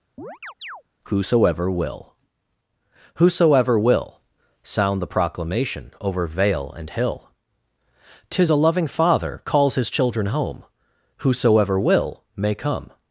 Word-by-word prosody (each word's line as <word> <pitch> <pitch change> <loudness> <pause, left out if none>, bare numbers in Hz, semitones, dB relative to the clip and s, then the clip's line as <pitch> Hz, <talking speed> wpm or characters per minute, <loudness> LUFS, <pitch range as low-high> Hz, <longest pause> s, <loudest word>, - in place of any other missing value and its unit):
'"Whosoever 95 -3 +1
will, 90 -2 -6 1.0
whosoever 155 -9 +4
will; 115 +4 +1 0.4
Sound 100 -2 -1
the - - -3
proclamation 110 +11 -3
over 90 -4 -3
vale 85 -5 -1
and 80 -1 -12
hill; - - -4 1.0
'Tis 175 -4 +3
a 155 - +4
loving 165 +3 +2
Father 165 +3 +1
calls 140 -3 +2
His 125 -5 -1
children 120 -5 0
home; 100 - -4 0.5
Whosoever 110 -6 +3
will 95 - +1
may 105 +1 -1
come!"' 145 +6 -5
110 Hz, 105 wpm, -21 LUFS, 95-140 Hz, 1.0 s, whosoever